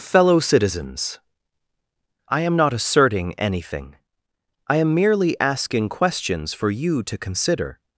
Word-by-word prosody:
Fellow 180 Hz, -2 st, +5 dB
citizens, 90 Hz, -, -1 dB, 1.1 s
I 155 Hz, +4 st, 0 dB
am 170 Hz, 0 st, 0 dB
not 155 Hz, -4 st, +3 dB
asserting 105 Hz, -6 st, +2 dB
anything; 80 Hz, -9 st, -6 dB, 0.7 s
I 150 Hz, +3 st, +2 dB
am 160 Hz, 0 st, +2 dB
merely 190 Hz, -1 st, +2 dB
asking 130 Hz, -5 st, -1 dB
questions 95 Hz, -, -2 dB
for 105 Hz, -, -2 dB
you 135 Hz, +3 st, -2 dB
to -, -, -7 dB
consider. 95 Hz, -, -3 dB
130 Hz, 120 wpm, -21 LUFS, -, 1.1 s, Fellow